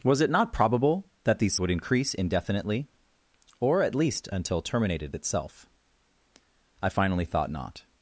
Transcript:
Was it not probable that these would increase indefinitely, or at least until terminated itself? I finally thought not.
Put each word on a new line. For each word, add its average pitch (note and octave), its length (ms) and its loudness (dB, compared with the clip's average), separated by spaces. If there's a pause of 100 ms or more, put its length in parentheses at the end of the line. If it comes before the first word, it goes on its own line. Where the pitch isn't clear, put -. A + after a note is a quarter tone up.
Was C3+ 180 4
it D3 80 4
not G#3+ 240 2
probable B2 520 2 (200)
that A2 140 2
these G2+ 200 2
would F2+ 100 0
increase B2 440 0
indefinitely, G2 760 -2 (720)
or D#3+ 240 2
at A2+ 100 0
least C#3 380 -2
until F2+ 300 -2
terminated E2+ 540 -2
itself? - 520 -6 (1120)
I G2 80 0
finally F#2 360 0
thought D#2 240 -2
not. C#2 360 -12 (160)